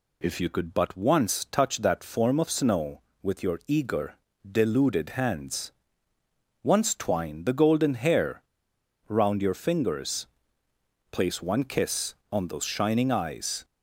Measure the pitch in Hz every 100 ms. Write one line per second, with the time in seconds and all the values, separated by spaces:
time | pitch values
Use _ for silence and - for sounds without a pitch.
0 | _ _ 87 - 85 - 85 90 87 92
1 | 110 165 104 - - - 135 - 101 85
2 | - - 117 143 160 - 131 92 73 71
3 | _ _ 95 92 98 85 - 151 127 78
4 | 71 - _ _ 98 107 110 113 139 87
5 | 73 - 127 82 67 - - _ _ _
6 | _ _ _ _ _ _ 127 202 220 -
7 | - 85 82 76 92 131 156 156 156 123
8 | 147 143 73 - _ _ _ _ _ _
9 | _ 107 101 101 98 92 - 170 107 73
10 | 65 - - _ _ _ _ _ _ _
11 | _ - 90 - 85 110 139 - 90 -
12 | - - _ 104 87 73 - - 104 113
13 | 131 117 82 60 - - - _